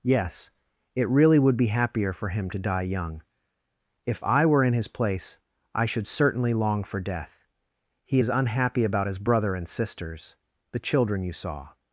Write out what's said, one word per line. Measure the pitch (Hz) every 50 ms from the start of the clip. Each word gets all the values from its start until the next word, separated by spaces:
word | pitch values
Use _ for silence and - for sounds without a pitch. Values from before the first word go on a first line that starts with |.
| -
"Yes. | 123 131 117 92 85 - - - - _ _ _ _ _ _ _ _ _
It | 127 123
really | 104 127 139 156 160 160 147
would | 135 135 127
be | 117 127
happier | 107 107 120 120 120 - 113 101 95 90
for | - - 95
him | 87 107 95 90
to | - 98
die | 92 107 92 92
young. | 92 92 95 92 85 82 80 78 _ _ _ _ _ _ _ _ _ _ _ _ _ _ _ _ _
If | - 107 - -
I | - 117 139 160
were | 160 151 139 131
in | 123 120
his | 120 107
place | - - - 120 104 95 92 - - - _ _ _ _ _ _ _ _
I | 107 117
should | 110 - 117 104
certainly | - - - 143 139 - 123 123 120 117
long | 110 110 107 104 104 98
for | - - 98
death. | 92 98 92 82 73 - - - _ _ _ _ _ _ _ _ _ _ _ _ _
He | _ 135
is | 131 120 113
unhappy | - 131 131 117 107 131 127 123 - 127 113
about | 101 98 101 98
his | 101 98 95
brother | 101 117 120 113 104 101 92
and | 90 85 -
sisters, | - - 113 - - - 90 82 80 80 - - - _ _ _ _ _ _ _
the | - 120
children | - - - 139 123 104 104 95
you | 92 90
saw. | 82 - - 90 76 71 69 - _ _ _ _